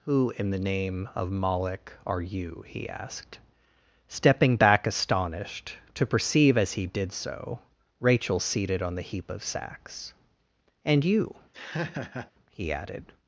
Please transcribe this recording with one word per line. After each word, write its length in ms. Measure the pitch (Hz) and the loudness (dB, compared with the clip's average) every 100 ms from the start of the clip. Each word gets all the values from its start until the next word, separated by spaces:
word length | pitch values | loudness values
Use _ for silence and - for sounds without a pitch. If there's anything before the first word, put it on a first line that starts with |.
"Who 280 | - 139 127 - | 2 2 2 0
in 120 | 104 | -2
the 100 | 95 | 0
name 500 | 98 98 95 92 95 | 0 0 -2 -4 -4
of 160 | - 92 | -4 -2
Moloch 640 | 95 92 92 92 95 - - - | 0 0 0 -2 -6 -12 -12 -4
are 160 | 92 | -4
you?" 400 | 87 95 85 - | -2 -6 -6 -10
he 240 | - - - | -12 -10 -8
asked, 480 | - - - - - _ _ _ _ _ _ _ | -10 -10 -12 -14 -20 _ _ _ _ _ _ _
stepping 500 | - 143 - 131 120 | 2 4 6 4 6
back 300 | 107 104 113 | 8 6 4
astonished, 880 | - - 95 90 82 101 - - - - | -4 0 0 0 -6 -10 -12 -16 -18 -18
to 140 | - 143 | -4 0
perceive 500 | 117 - 156 143 120 | 0 2 6 6 6
as 160 | 98 | 2
he 140 | - 92 | -2 -4
did 240 | 101 92 | -2 -4
so, 480 | - - - - 110 _ _ _ _ | -6 -10 -10 -10 -10 _ _ _ _
Rachel 400 | 123 123 - 90 | 4 4 2 0
seated 420 | - 110 98 92 | 0 -2 0 -2
on 140 | 87 | -2
the 100 | 90 | -4
heap 240 | - 95 - | -6 -8 -6
of 140 | 98 | -8
sacks; 720 | - - - - - - - _ _ _ _ _ _ _ | -6 -6 -8 -14 -16 -14 -14 _ _ _ _ _ _ _
"and 220 | 151 147 | 2 4
you," 300 | 160 214 - - - - - 151 170 - 117 127 - _ _ | 6 2 0 -6 -20 -18 -8 -6 -4 -6 -8 -10 -12 _ _
he 240 | - 85 | -8 -4
added. 400 | 73 90 95 - _ | -4 -6 -10 -14 _